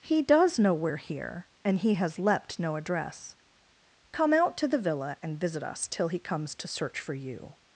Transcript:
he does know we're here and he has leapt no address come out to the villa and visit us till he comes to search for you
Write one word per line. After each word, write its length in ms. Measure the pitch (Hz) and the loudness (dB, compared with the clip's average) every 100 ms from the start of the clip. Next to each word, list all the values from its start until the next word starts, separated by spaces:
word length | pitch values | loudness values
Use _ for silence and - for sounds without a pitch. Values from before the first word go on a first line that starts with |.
he 200 | - 311 | 2 0
does 380 | 285 302 359 - | 6 6 6 6
know 140 | 202 | 4
we're 240 | 160 160 151 | 4 0 -4
here 500 | - 143 58 170 - _ | -8 -8 -8 -10 -14 _
and 160 | 202 190 | 0 2
he 140 | 220 | 2
has 260 | 175 180 170 | 2 0 0
leapt 400 | 196 196 - - | 2 2 -2 -4
no 160 | 165 | -4
address 600 | 156 156 175 147 - - - _ _ _ _ _ _ _ | -4 -4 -4 -4 -10 -20 -20 _ _ _ _ _ _ _
come 220 | - 311 | 0 4
out 240 | 311 349 - | 6 4 2
to 100 | 294 | 0
the 120 | 277 | 0
villa 360 | 180 147 139 143 | 0 -2 -4 -6
and 160 | 160 151 | -6 -2
visit 240 | 175 160 | -2 -2
us 240 | - - - | -8 -8 -8
till 220 | - 170 | -2 -2
he 100 | 175 | -2
comes 360 | - 165 156 | -4 -4 -4
to 120 | - - | -8 -10
search 320 | - 143 - | -6 -6 -6
for 140 | - | -8
you 400 | 135 131 117 - - _ | -8 -8 -10 -14 -18 _